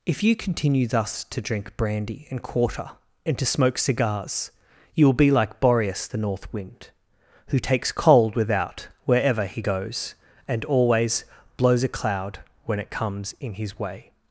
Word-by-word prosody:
If 170 +1 -2
you 225 +2 +6
continue 145 - 0
thus 110 -3 -1
to - - -6
drink 100 -3 -5
brandy 110 +5 -4
and 130 -2 -5
quarter 120 -2 -2 0.3
and - - -1
to - - -2
smoke 130 0 +2
cigars, 115 -7 -1 0.5
you 155 - +7
will 135 - +7
be 145 +2 +6
like 110 -6 +2
Boreas 115 -7 +2
the - - -8
North 100 -3 -4
wind, 100 -3 -10 0.6
who 135 - +1
takes' 130 -1 0
cold 120 -9 +6
without' 105 -6 -1 0.2
wherever 125 -4 +3
he 100 +4 -7
goes, 95 -3 -3 0.3
and 115 -1 -2
always'. 115 -4 +3 0.3
blows 125 0 +4
a 130 - +1
cloud' 100 -3 -4 0.3
when 105 -2 -2
it 105 - -8
comes 100 -2 -5
in 120 -8 -8
his 105 -1 -8
way." - - -8
115 Hz, 165 wpm, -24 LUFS, 105-130 Hz, 0.6 s, you